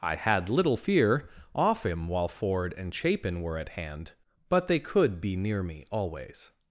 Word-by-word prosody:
I -, -, -1 dB
had 100 Hz, -4 st, +2 dB
little 160 Hz, -, +4 dB
fear 190 Hz, -6 st, +3 dB, 0.2 s
off 215 Hz, +8 st, +2 dB
him 85 Hz, -1 st, -2 dB
while 90 Hz, 0 st, 0 dB
Ford 95 Hz, -2 st, -2 dB
and 90 Hz, -2 st, -8 dB
Chapin 165 Hz, -, 0 dB
were 80 Hz, -1 st, -4 dB
at 80 Hz, -, -7 dB
hand, 75 Hz, -1 st, -9 dB, 0.4 s
but 180 Hz, 0 st, +4 dB
they 175 Hz, -3 st, +4 dB
could 150 Hz, -, +2 dB
be 95 Hz, 0 st, -2 dB
near 100 Hz, +1 st, -1 dB
me 80 Hz, -6 st, -9 dB
always. -, -, -6 dB
95 Hz, 180 wpm, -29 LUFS, -, 0.4 s, little